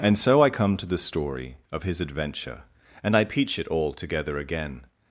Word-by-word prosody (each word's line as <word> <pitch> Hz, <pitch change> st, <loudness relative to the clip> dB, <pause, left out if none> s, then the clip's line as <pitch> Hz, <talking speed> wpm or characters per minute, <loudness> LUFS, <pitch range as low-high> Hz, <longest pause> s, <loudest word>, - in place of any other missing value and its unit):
And 105 Hz, 0 st, +5 dB
so 130 Hz, +6 st, +7 dB
I 145 Hz, -, +8 dB
come 100 Hz, -5 st, +1 dB
to 95 Hz, -, -7 dB
the 90 Hz, 0 st, -1 dB
story 65 Hz, -6 st, -3 dB
of -, -, -6 dB
his 90 Hz, -1 st, -3 dB
adventure, 75 Hz, -2 st, -6 dB, 0.4 s
and 105 Hz, +2 st, +2 dB
I 110 Hz, -, +7 dB
peach 135 Hz, +6 st, -1 dB
it -, -, -5 dB
all 75 Hz, -3 st, -1 dB
together 75 Hz, -1 st, -4 dB
again. 70 Hz, -3 st, -6 dB
90 Hz, 200 wpm, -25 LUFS, 75-105 Hz, 0.4 s, I